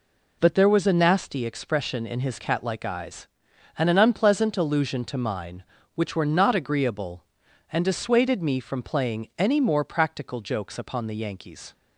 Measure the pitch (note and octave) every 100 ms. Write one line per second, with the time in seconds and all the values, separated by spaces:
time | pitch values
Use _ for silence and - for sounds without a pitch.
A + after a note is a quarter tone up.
0 | _ _ _ _ E3+ - G3+ G#3 G3 F3
1 | E3+ F#3+ - C#3 A#2 - - D3+ - B2
2 | A2+ A#2+ C3+ A#2 - B2 A#2 A2 G#2+ F2+
3 | E2+ - - _ _ _ _ - E3+ F3+
4 | A3+ A3+ G#3 G3 A3 G3+ D#3 D3 C#3 B2+
5 | A#2+ C3 A#2 F#2+ F2 F2+ - _ _ -
6 | D#3+ E3 D3 D#3+ G3+ G#3+ C#3 D3 B2+ G#2+
7 | F#2 F2 _ _ _ _ _ D#3+ F3 F3+
8 | - A#3+ B3 A#3 D#3+ C3 - C3 - D3
9 | B2 A2 A2 - G#3 D4 A#3+ D3 D3 -
10 | D#3 - - B2 G#2 A#2 G2+ - - B2
11 | A2 A2 G#2+ F#2+ - D2 - _ _